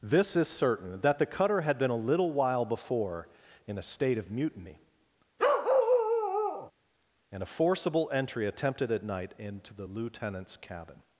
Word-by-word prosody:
This 185 - +3
is 165 -3 +4
certain, 95 - -1
that 145 0 +3
the - - +3
cutter 195 0 +2
had 145 -4 +1
been 130 -1 +1
a 120 - 0
little 160 +10 +2
while 130 -3 +2
before 110 -7 -4 0.4
in 105 -1 -7
a 95 - -7
state 130 0 -1
of 100 -3 -7
mutiny, 145 +8 -5 2.5
and - - -10
a - - -6
forcible 165 -1 +1
entry 130 -5 -1
attempted 135 +3 -2
at 110 -1 -1
night 95 -3 -6
into 100 0 -12
the 100 -2 -12
lieutenant's 105 -2 -8
cabin. 85 -2 -15
120 Hz, 150 wpm, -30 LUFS, 105-150 Hz, 2.5 s, is